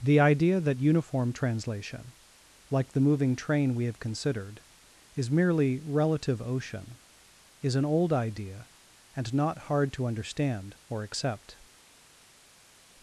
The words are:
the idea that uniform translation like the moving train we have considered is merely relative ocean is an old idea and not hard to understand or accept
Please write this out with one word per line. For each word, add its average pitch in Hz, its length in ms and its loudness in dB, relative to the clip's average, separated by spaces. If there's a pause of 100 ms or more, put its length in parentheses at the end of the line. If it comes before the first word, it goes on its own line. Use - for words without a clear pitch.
the 147 160 6
idea 151 400 4
that 143 200 0
uniform 143 520 2
translation 117 800 -6 (560)
like 135 240 -2
the 139 60 2
moving 139 360 4
train 143 400 0
we 120 100 0
have 117 140 -6
considered 110 640 -6 (540)
is 127 140 -2
merely 151 540 2
relative 151 580 0
ocean 117 540 -8 (640)
is 127 140 -2
an 135 100 2
old 160 280 2
idea 110 540 -4 (480)
and 120 180 -4
not 147 340 0
hard 143 260 2
to 127 140 -2
understand 110 720 -4 (120)
or 110 140 -4
accept - 560 -6 (1400)